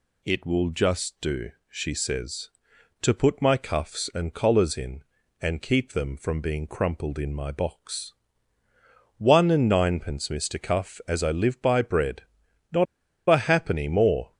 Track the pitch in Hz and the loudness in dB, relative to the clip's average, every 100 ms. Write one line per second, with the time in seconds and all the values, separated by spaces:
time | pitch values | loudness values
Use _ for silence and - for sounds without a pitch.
0 | _ _ - 95 85 87 90 82 98 90 | _ _ -4 -4 0 0 0 2 0 2
1 | - _ 78 67 58 _ _ - - 71 | -6 _ -6 -4 -8 _ _ -10 -6 -6
2 | - 67 62 - - _ _ _ _ _ | -4 -6 -6 -12 -14 _ _ _ _ _
3 | - 113 139 - 135 131 - 78 71 - | -2 2 0 2 0 0 0 -4 -4 -10
4 | - 87 82 - 110 113 85 - 64 65 | -8 -6 -6 0 4 4 2 -2 -10 -12
5 | _ _ _ _ 82 82 - 127 123 78 | _ _ _ _ -4 -4 0 0 0 -4
6 | 69 69 - 80 78 76 76 - 90 80 | -4 -6 -4 -4 -2 -4 -6 -2 -2 -2
7 | 78 73 73 73 71 71 87 _ - - | -6 -4 -6 -6 -8 -4 -6 _ -14 -12
8 | - _ _ _ _ _ _ _ _ _ | -14 _ _ _ _ _ _ _ _ _
9 | _ _ 110 160 170 160 117 95 90 87 | _ _ 4 6 6 2 4 4 2 0
10 | - 71 - 76 - 80 - 90 92 - | -4 -8 -8 -8 -6 -10 -2 -2 -2 -14
11 | - 85 80 80 117 127 131 123 117 85 | -6 -2 0 0 0 0 0 0 2 0
12 | 69 62 _ _ _ _ _ 170 180 _ | 0 -6 _ _ _ _ _ -2 -2 _
13 | _ _ - 156 - 165 - 82 73 90 | _ _ 2 4 4 0 2 -2 0 4
14 | 110 71 62 | 4 2 -4